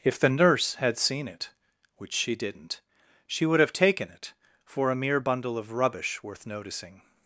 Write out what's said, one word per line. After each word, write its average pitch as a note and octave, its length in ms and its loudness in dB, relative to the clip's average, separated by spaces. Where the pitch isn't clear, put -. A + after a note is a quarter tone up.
If - 160 2
the C#3+ 100 6
nurse D3 460 4
had A#2+ 220 0
seen C3+ 300 -2
it, E2+ 220 -12
which G2+ 160 -12
she - 220 -2
didn't, G#2+ 460 -8
she - 180 -2
would D#3+ 140 4
have D3+ 140 4
taken F#3 360 2
it - 240 -16
for C3+ 240 -2
a C3 60 0
mere C3+ 240 -2
bundle B2+ 400 -2
of A2 160 -8
rubbish A#2 500 -2
worth G2+ 220 -14
noticing. G2 560 -10